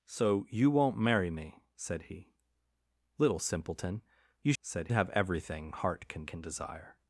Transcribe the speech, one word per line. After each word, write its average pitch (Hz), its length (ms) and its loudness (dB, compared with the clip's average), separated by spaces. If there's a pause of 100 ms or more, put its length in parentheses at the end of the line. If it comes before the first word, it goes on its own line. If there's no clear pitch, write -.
so 104 440 2
you 120 200 4
won't 143 280 4
marry 107 340 2
me?' 80 280 -10 (160)
said - 280 -6
he. - 260 -14 (880)
'Little 120 220 4
simpleton, 87 600 -4 (400)
you 147 200 4
said - 300 -8
have 104 200 4
everything 82 600 0
heart - 360 -2
can 78 180 -10
can 82 160 -10
desire. - 560 -10 (120)